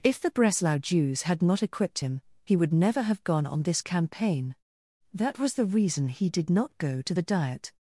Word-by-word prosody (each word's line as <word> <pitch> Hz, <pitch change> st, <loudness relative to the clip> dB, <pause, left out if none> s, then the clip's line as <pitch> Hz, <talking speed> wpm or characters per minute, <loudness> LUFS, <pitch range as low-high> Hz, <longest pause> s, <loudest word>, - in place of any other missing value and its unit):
If 255 Hz, +2 st, +3 dB
the 350 Hz, -2 st, -1 dB
Breslau 180 Hz, -, +3 dB
Jews 140 Hz, -3 st, 0 dB
had 175 Hz, +2 st, 0 dB
not 185 Hz, +3 st, +3 dB
equipped 200 Hz, -3 st, -2 dB
him, 135 Hz, -1 st, -3 dB, 0.2 s
he 200 Hz, -, +3 dB
would 170 Hz, -2 st, +2 dB
never 205 Hz, +11 st, +3 dB
have 215 Hz, -4 st, -1 dB
gone 155 Hz, -5 st, +1 dB
on 150 Hz, +2 st, -3 dB
this 170 Hz, -1 st, +1 dB
campaign. 165 Hz, -6 st, -2 dB, 0.6 s
That 240 Hz, +7 st, -2 dB
was 275 Hz, -2 st, 0 dB
the 250 Hz, -, +1 dB
reason 190 Hz, -9 st, +1 dB
he 130 Hz, +9 st, -2 dB
did 170 Hz, -1 st, -2 dB
not 215 Hz, +11 st, +2 dB
go 135 Hz, -6 st, -3 dB
to 160 Hz, +7 st, -4 dB
the 180 Hz, 0 st, 0 dB
Diet." 165 Hz, -9 st, -3 dB
175 Hz, 205 wpm, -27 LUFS, 150-210 Hz, 0.6 s, If